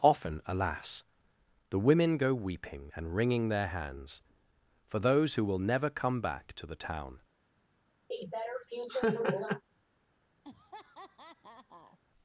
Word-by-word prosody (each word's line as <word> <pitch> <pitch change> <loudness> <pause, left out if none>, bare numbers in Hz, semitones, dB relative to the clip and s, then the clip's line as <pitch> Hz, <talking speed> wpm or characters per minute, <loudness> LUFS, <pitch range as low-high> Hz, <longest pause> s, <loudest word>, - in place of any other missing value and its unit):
Often, 110 - +5
alas! 90 -4 -3 0.7
"The 95 - 0
women 160 +7 +7
go 135 -2 +4
weeping 90 - -7
and 80 +2 -7
wringing 115 +1 +3
their 100 -1 +1
hands, 70 -6 -8 0.7
For 110 - -2
those 140 +7 +5
who 110 - +2
will 95 -2 0
never 130 +10 +2
come 125 -4 -1
back - - -5
to - - -9
the - - -10
town." - - -8
105 Hz, 100 wpm, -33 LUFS, 85-130 Hz, 0.7 s, women